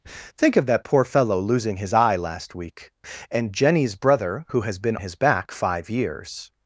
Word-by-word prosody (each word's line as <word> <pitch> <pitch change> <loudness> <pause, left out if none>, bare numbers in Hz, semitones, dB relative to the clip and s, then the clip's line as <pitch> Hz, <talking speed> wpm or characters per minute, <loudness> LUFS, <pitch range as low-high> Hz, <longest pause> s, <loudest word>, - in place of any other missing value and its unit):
Think 310 -5 +3
of - - +4
that 125 - +1
poor 135 -3 +3
fellow 125 -8 +1
losing 110 0 -1
his 100 -1 -7
eye 115 +1 +5
last 85 0 -8
week, 85 -2 -14 0.4
and 115 -3 -3
Jenny's 140 - +2
brother, 140 +7 +1
who 125 -6 -1
has 105 -4 -6
been 115 +2 -2
his 95 -3 -10
back 85 - +1
five - - -4
years.' - - -6
115 Hz, 180 wpm, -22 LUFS, 95-135 Hz, 0.4 s, eye